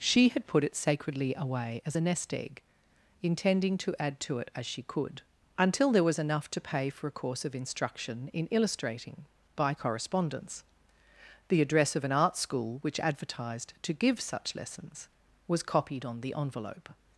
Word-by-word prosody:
She 245 0 +9
had 235 - -3
put 150 -2 +4
it 145 - -1
sacredly 145 -3 0
away 120 -5 -4
as 155 - -4
a 165 - +1
nest 175 0 0
egg, - - -6 0.6
intending 190 +3 +3
to 185 0 -2
add 145 -2 -2
to 140 -5 -2
it - - -7
as 125 - -6
she - - -5
could, - - -5 0.4
until 185 +10 +5
there 195 -7 +7
was 165 -1 +3
enough 150 -1 0
to 180 - -3
pay 135 -5 -1
for 150 +1 -6
a 145 - -14
course 125 +1 -4
of 150 -2 -4
instruction 130 0 -5
in 165 0 -2
illustrating, 175 - -1 0.3
by 145 -2 +2
correspondence. 140 +6 -2 0.9
The 180 -4 +6
address 150 +1 +5
of 145 - -1
an 135 - 0
art 170 +6 +5
school 120 -2 -2
which 150 -2 -2
advertised 120 -6 -3
to 170 - -1
give 240 - +3
such - - -4
lessons, - - -11 0.4
was 170 -1 +2
copied 140 -3 0
on 115 -1 -7
the 130 +2 -5
envelope. 125 -8 -6
150 Hz, 175 wpm, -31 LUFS, 130-170 Hz, 0.9 s, She